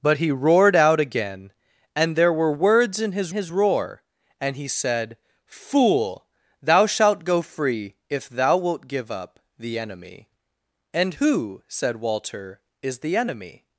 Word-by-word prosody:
But 150 +1 +3
he 165 -2 0
roared 170 +8 +5
out 155 -1 +6
again, 100 -9 -4 0.4
and 160 +1 +1
there 170 +1 +5
were 160 -1 +1
words 205 +6 +3
in 220 -2 -2
his 190 -2 -5
his 190 -3 -6
roar, 200 +3 0 0.4
and 135 0 -3
he 145 0 -9
said 115 -4 -2 0.3
"Fool! 380 - 0 0.3
thou 210 - +5
shalt 210 -3 +3
go 175 +1 +1
free 125 - -4
if 140 -1 -5
thou 130 +3 +2
wilt 175 -6 -4
give 130 -4 -6
up - - -11 0.2
the 115 0 -7
Enemy." 90 -5 -12 0.6
"And 180 +2 0
who," 275 - 0
said 120 - -4
Walter, 105 -3 -7 0.2
"is 130 -2 -6
the 160 +5 -3
Enemy?" 115 - -5
155 Hz, 150 wpm, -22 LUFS, 115-185 Hz, 0.6 s, out